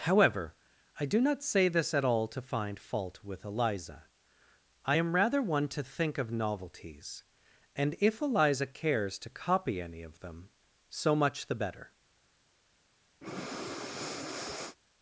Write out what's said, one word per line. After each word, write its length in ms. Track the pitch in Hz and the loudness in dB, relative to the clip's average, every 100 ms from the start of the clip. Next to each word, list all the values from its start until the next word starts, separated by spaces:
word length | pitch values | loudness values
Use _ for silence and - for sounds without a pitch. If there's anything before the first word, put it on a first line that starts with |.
However, 500 | 165 196 143 98 82 _ _ _ _ - | 4 6 6 4 -8 _ _ _ _ -6
I 60 | |
do 160 | 143 208 | 2 4
not 240 | 269 285 | 4 2
say 240 | - 196 185 | 0 2 4
this 240 | 170 151 | 4 2
at 140 | 147 131 | 2 4
all 200 | 113 110 | 4 2
to 120 | 135 | -4
find 400 | - 120 104 98 | -4 -2 -2 -6
fault 420 | - 110 92 - | -4 -4 -4 -8
with 220 | 101 92 | -10 -8
Eliza. 600 | 107 107 117 101 82 73 - _ _ _ _ _ _ _ - | -6 0 0 0 -8 -16 -20 _ _ _ _ _ _ _ 0
I 100 | |
am 180 | 147 170 | 2 2
rather 300 | 175 220 285 | 2 4 2
one 240 | 220 151 147 | 2 2 0
to 120 | - | -2
think 360 | 135 - 160 147 | -6 -2 -2 0
of 120 | 113 | -2
novelties, 920 | 113 110 104 90 - 85 76 - - _ _ _ _ _ | 0 0 -2 -6 -12 -14 -14 -14 -16 _ _ _ _ _
and 220 | - 143 165 | -2 -2 2
if 240 | 208 214 | 0 2
Eliza 460 | 294 220 151 131 135 | 0 4 4 4 -2
cares 500 | - 160 127 98 - | -2 0 2 0 -4
to 100 | - | -12
copy 540 | - - 185 185 92 | -8 0 0 2 -4
any 220 | 85 82 | -6 -10
of 160 | 82 78 | -14 -12
them, 300 | 90 82 92 _ _ _ _ | -14 -12 -16 _ _ _ _
so 280 | - 156 151 | -2 2 4
much 320 | 143 - - | 2 0 -6
the 80 | 117 | -4
better. 380 | 101 - - _ _ _ _ _ _ _ _ _ _ _ _ _ - - - - - - - - - - - - - - - - _ _ | -4 -6 -20 _ _ _ _ _ _ _ _ _ _ _ _ _ -12 -10 -8 -8 -8 -8 -10 -8 -8 -8 -8 -8 -8 -8 -10 -14 _ _